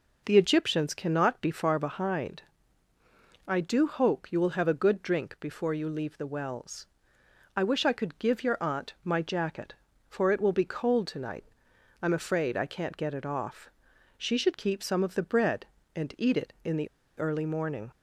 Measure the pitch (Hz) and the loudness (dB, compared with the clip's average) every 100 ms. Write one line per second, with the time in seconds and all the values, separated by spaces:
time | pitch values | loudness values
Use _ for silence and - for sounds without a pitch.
0 | _ _ - 208 185 320 - 170 151 - | _ _ 6 6 8 2 2 0 -2 -2
1 | 175 160 190 - 156 - 160 156 143 - | 0 4 2 2 -4 0 0 0 -2 -2
2 | 190 180 120 - _ _ _ _ _ _ | -2 -2 -4 -10 _ _ _ _ _ _
3 | _ _ _ - - 185 170 240 302 - | _ _ _ -20 -2 -2 0 2 2 4
4 | 247 143 - 175 180 180 165 156 196 202 | 2 2 -2 0 0 2 0 4 2 2
5 | - 170 120 - 151 - 165 156 156 156 | 0 -2 -2 -10 -10 -4 -4 -2 -4 -4
6 | 151 - 147 143 139 123 - - - _ | -6 -6 -8 -6 -6 -8 -10 -16 -16 _
7 | _ _ _ _ _ - 190 269 294 240 | _ _ _ _ _ -2 0 4 2 2
8 | 185 - 226 247 254 233 165 139 - - | -4 -2 0 0 0 0 -2 -2 -6 -10
9 | 180 170 165 180 160 - 107 - _ _ | -2 0 0 -2 -2 -6 -14 -18 _ _
10 | _ - 190 196 202 185 180 - 240 240 | _ 0 2 4 2 2 0 0 2 2
11 | 185 147 120 87 - _ _ _ _ _ | 0 -6 -8 -10 -14 _ _ _ _ _
12 | 175 165 - 180 143 113 139 - 165 - | 0 0 0 0 0 0 -4 -4 -6 -4
13 | 151 143 143 143 110 - - _ _ _ | -4 -4 -4 -4 -4 -10 -20 _ _ _
14 | _ _ - 247 359 - 202 196 - 185 | _ _ -2 2 2 0 -2 -2 -2 0
15 | 185 190 175 233 202 110 - _ _ - | 0 -2 0 2 2 0 -8 _ _ -8
16 | 147 - 247 190 - _ 165 156 151 _ | -8 -2 0 0 -2 _ -4 -2 -4 _
17 | _ - 156 156 156 156 156 131 113 _ | _ -4 -2 -2 -2 -2 -2 -6 -10 _